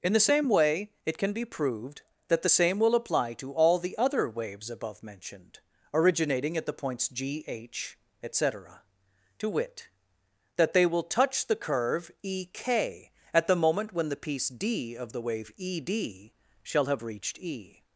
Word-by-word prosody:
In 180 +3 +2
the 220 - +6
same 290 +5 +6
way 170 +2 +3
it 160 0 -2
can 195 0 0
be 230 +3 -3
proved 135 - -4 0.3
that 165 -1 +3
the 185 - +2
same 180 +2 +6
will 225 +1 +5
apply 180 - +1
to 135 +2 -9
all 165 +4 +6
the 180 +2 -6
other 260 - +2
waves 110 -1 -7
above 110 -3 -9
mentioned, 100 -3 -14 0.3
originating 160 -2 +3
at 160 - -3
the 150 - -2
points 130 -4 -2
G, 135 +4 -5
H, 120 +1 -7 0.2
et - - -8
cetera; - - -1 0.6
to 215 - -2
wit, 475 - -4 0.7
that 165 -2 +4
they 180 -1 +7
will 170 0 0
touch 260 +10 +2
the 220 - +3
curve 150 - -2
E 190 -1 -4
K 245 -3 -2 0.2
at 165 +1 +4
the 185 - +6
moment 175 +7 +2
when 165 -3 -1
the 145 - -3
piece 140 -4 -2
D 125 - -3
of 120 -2 -8
the 120 - -5
wave 110 -2 -5
E 185 -2 -4
D 115 - -5 0.3
shall 145 -3 +1
have 140 -4 -1
reached 110 -4 -6
E. 135 - -9
160 Hz, 180 wpm, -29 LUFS, 120-195 Hz, 0.7 s, they